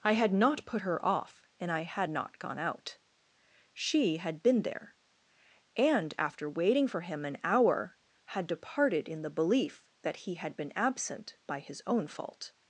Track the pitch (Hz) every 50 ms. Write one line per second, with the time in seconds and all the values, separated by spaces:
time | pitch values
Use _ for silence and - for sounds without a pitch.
0 | - 208 214 220 233 208 190 190 220 277 302 285 - - - 214 190 190 170 -
1 | - 185 196 143 - - - - _ _ _ _ 180 175 165 160 165 165 - 202
2 | 185 160 156 143 - - - _ - - 131 139 160 165 - - _ - - _
3 | _ _ _ _ _ _ _ _ _ _ _ _ _ _ _ - - - - 311
4 | 269 180 156 165 175 165 160 156 - 240 254 220 - - - - - - _ _
5 | _ _ _ _ _ _ _ _ _ _ _ _ _ _ _ - 254 311 302 214
6 | 160 151 - - 160 143 - - 151 151 147 165 170 196 247 285 277 240 - 170
7 | 175 175 160 147 147 143 143 - - 165 196 247 240 190 147 - 107 185 - _
8 | _ _ _ _ _ - - 196 175 165 170 - - - - - 285 269 185 151
9 | - - 160 160 156 151 151 160 160 170 226 269 240 147 - - _ _ _ _
10 | - 160 - - - 202 180 165 175 156 143 - 151 147 - 180 220 269 262 -
11 | - - - - - - - _ _ - 143 139 - - 143 - - - 240 226
12 | 147 147 - - - - - _ - - _ _ _